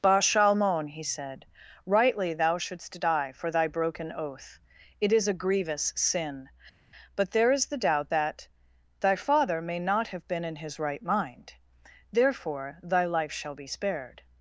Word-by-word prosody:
"Bar 195 0 +6
Shalmon," 205 -5 +4
he 155 +2 -11
said, 140 -3 -5 0.4
"rightly 205 -3 +3
thou 165 +1 +2
shouldst 180 0 -8
die 155 -6 +1
for 165 +5 -5
thy 165 -1 +3
broken 165 0 -3
oath. 145 -4 -9 0.4
It 205 +1 +2
is 220 -2 +5
a 205 - +2
grievous 185 -4 -1
sin. 145 -6 0 0.6
But 200 0 -1
there 230 +3 +5
is 275 -1 +3
the 290 - -6
doubt 150 - +1
that 155 -1 -1 0.5
thy 195 0 +4
father 285 - +2
may 170 +1 -5
not 200 +6 +1
have 175 -2 -10
been 170 -1 -3
in 160 -2 -6
his 155 -1 -9
right 145 -2 -4
mind. 175 - -3 0.6
Therefore, 165 - 0
thy 180 0 +2
life 165 -3 -1
shall 145 -1 -7
be 140 0 -13
spared." 150 -4 -5
170 Hz, 160 wpm, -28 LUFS, 150-195 Hz, 0.6 s, Bar